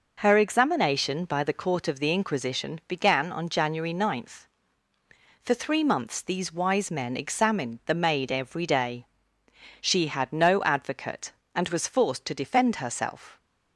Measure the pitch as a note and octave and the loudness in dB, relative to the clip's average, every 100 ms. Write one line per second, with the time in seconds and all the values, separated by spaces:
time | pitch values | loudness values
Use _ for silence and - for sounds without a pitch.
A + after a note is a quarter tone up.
0 | _ - G#3 G#3 G#3 A#3 C4+ E4+ D#3+ C#3 | _ 0 4 6 4 2 2 2 0 0
1 | - D3 F3 C#3+ D3 - F#3 F3 - C3+ | -2 -4 -2 -2 -2 -2 0 0 -2 -2
2 | D3 F3+ F#3+ C#3+ B2+ B2+ C#3 D#3+ _ F3+ | 0 0 0 -2 -2 -4 -6 -10 _ 0
3 | G3+ D3+ E3 - E3 - D#3 D#3+ E3 E3+ | 2 2 0 -4 -2 0 0 -2 -4 -2
4 | G#3 B2+ - - - _ _ _ _ _ | -2 -2 -8 -20 -20 _ _ _ _ _
5 | _ - _ _ - A#3+ - D#4 D4+ D#3 | _ -20 _ _ -2 -2 0 0 2 2
6 | A2+ - - F#3 F3+ E3 F3+ G3 G3 D#3 | -2 -8 -6 -4 -4 -2 0 0 -2 -6
7 | B2 B2+ C#3+ - A3 G#3+ A#2+ A#2 - E3 | -4 -6 -6 0 0 0 -4 -8 -4 0
8 | E3 D3 C3 C3 C3 E3+ E3+ C#3 B2 B2 | 2 0 -2 -4 -4 -6 0 0 0 -6
9 | - _ _ _ _ _ - - - F#3 | -14 _ _ _ _ _ -20 -8 0 0
10 | D#3 C3+ C3 D#3 E3+ G3 - D3 - C3 | 0 -2 -2 4 4 6 2 0 -2 -8
11 | - - - _ _ F3 F3+ E3+ - C4 | -8 -10 -14 _ _ -4 -2 -2 0 2
12 | G3 B2+ - D3 C3+ - B3 - B2 - | 2 0 -6 -6 0 2 4 0 -4 -4
13 | - - - - _ _ _ | -4 -6 -20 -20 _ _ _